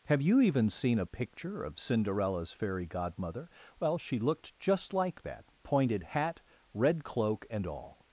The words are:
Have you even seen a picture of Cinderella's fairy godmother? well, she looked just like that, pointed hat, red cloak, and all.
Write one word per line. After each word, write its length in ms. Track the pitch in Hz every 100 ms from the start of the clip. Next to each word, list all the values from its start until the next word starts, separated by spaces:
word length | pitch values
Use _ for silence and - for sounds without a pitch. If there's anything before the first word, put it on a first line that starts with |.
| -
Have 140 | 147
you 200 | 147 254
even 280 | 233 135 110
seen 280 | - 127 117
a 80 |
picture 600 | 92 - 113 - 170 202
of 140 | 78 78
Cinderella's 720 | - 117 104 98 98 92 85
fairy 340 | - 104 95 85
godmother? 640 | 90 87 82 87 98 170 - - -
well, 180 | 160 165
she 220 | - 120
looked 360 | 120 160 - _
just 320 | - 196 -
like 300 | 190 185 -
that, 220 | - 113 - _
pointed 400 | - 139 131 104 90
hat, 260 | 151 160 - _ _ _
red 300 | - 131 170
cloak, 420 | - 123 110 110 -
and 160 | 107 87
all. 380 | 71 - - _